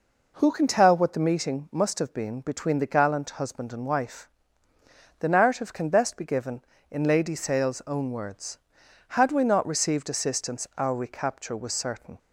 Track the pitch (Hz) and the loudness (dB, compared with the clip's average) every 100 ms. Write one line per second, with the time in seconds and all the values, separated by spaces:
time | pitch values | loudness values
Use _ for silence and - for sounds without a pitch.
0 | _ _ _ - 294 294 285 - 190 175 | _ _ _ 0 2 2 0 6 6 8
1 | 175 160 160 170 156 135 151 151 208 - | 2 2 0 2 -2 -4 -6 -2 -2 0
2 | 147 - 107 123 151 139 165 147 135 151 | -4 -4 -6 -6 -6 -4 -2 0 2 2
3 | 147 147 143 - 135 - 120 117 127 147 | 2 0 -6 -8 -8 -8 -10 -8 -4 -4
4 | 120 - - _ _ _ _ _ _ - | -4 -12 -20 _ _ _ _ _ _ -20
5 | _ _ 160 180 233 247 226 - 160 190 | _ _ 2 4 4 2 -8 -6 2 2
6 | 240 - 165 135 127 123 _ _ _ 143 | 2 -6 -4 -4 -4 -10 _ _ _ 0
7 | 151 156 165 156 - 135 131 127 - 143 | 4 4 2 -4 -2 0 0 -4 -6 -4
8 | 135 117 104 98 - - _ _ _ - | -4 -6 -8 -10 -14 -14 _ _ _ -20
9 | _ 240 262 294 247 202 - 151 - 151 | _ 2 2 4 2 2 2 -2 0 -2
10 | - 139 139 127 - 123 - - 135 127 | -2 -4 -2 -4 -6 -8 -10 -4 -2 -2
11 | 123 - 139 - - 113 120 - 127 113 | -6 -4 -6 -6 -8 -8 -6 -6 -6 -8
12 | - - _ | -12 -20 _